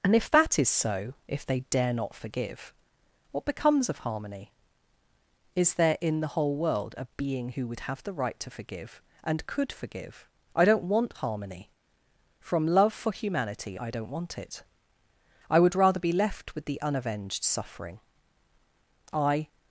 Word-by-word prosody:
And 200 +3 +6
if 230 - +3
that 315 +1 +7
is 140 -5 +5
so, 105 +2 +1
if 140 +1 -5
they 130 -1 -1
dare 125 -2 +2
not 115 -1 -4
forgive, - - -7 0.6
what - - -5
becomes 290 -2 +3
of - - -4
harmony? 105 -3 -7 1.0
Is 180 -1 +4
there 165 -2 +4
in 155 -2 0
the 155 -2 -4
whole 145 -3 +1
world 145 -10 -1
a 130 - -7
being 135 -3 -3
who 125 -1 -5
would 120 -1 -8
have 135 +1 -6
the 200 - -6
right 130 -6 -3
to - - -7
forgive - - -12 0.2
and 155 0 -2
could 280 -2 -2
forgive? - - -11 0.3
I 170 - +7
don't 215 -2 +6
want 220 +5 +1
harmony. 100 -2 -6 0.7
From 160 -2 0
love 195 +6 +6
for 220 0 -3
humanity 115 - -4
I 115 +3 -6
don't 115 -2 -7
want 170 +1 -6
it. - - -10 0.9
I 160 - +7
would 175 +1 +7
rather 190 -1 +5
be 170 -1 +1
left 200 0 -1
with 155 - -7
the 145 -1 -5
unavenged 115 -9 -3
suffering. - - -2 1.1
I 145 0 +1
150 Hz, 165 wpm, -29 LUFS, 120-180 Hz, 1.1 s, that